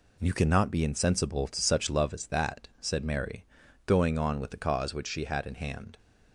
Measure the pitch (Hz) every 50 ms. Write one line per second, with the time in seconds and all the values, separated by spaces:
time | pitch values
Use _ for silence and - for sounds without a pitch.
0 | _ _ _ _ 87 90 92 - 92 78 85 95 104 - - 85 80 76 73 -
1 | - 85 87 - 87 69 - 71 67 65 - - - - 82 78 - - 73 76
2 | 76 71 73 71 - - 76 78 78 - - - - - _ _ - - 80 76
3 | 69 76 73 71 - - - - - _ - - - - - _ _ - 98 90
4 | 87 82 80 80 78 78 73 71 67 - - - - 82 71 64 67 69 - 76
5 | 69 - - 80 73 - 76 71 - 71 64 - 76 71 69 69 67 - - _
6 | - _ _ _ _ _